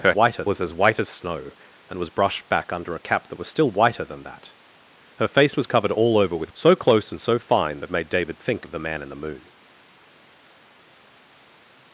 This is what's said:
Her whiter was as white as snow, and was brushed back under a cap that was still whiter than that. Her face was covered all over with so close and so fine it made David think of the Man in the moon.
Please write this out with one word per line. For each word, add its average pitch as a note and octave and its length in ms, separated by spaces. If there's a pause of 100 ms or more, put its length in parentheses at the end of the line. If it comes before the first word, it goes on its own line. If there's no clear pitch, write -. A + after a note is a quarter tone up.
Her F#2 120
whiter G#2+ 340
was G2 160
as E2 140
white G2+ 240
as G#2+ 100
snow, D2 440 (360)
and F#2 100
was E2+ 120
brushed - 380
back E2+ 220
under F2 240
a - 100
cap - 240
that E2 100
was - 100
still D3+ 220
whiter G2+ 340
than C#2+ 200
that. - 280 (680)
Her A2 100
face C#3+ 280
was C3+ 80
covered G2+ 260
all A2 280
over F2 180
with D#2+ 160
so F3 220
close A2+ 360
and F2 100
so A#2 180
fine D2+ 440
it D#2 80
made E2+ 160
David E2+ 320
think - 260
of D2 80
the D#2+ 80
Man D#2 240
in C#2 60
the C#2 80
moon. D2 320 (2500)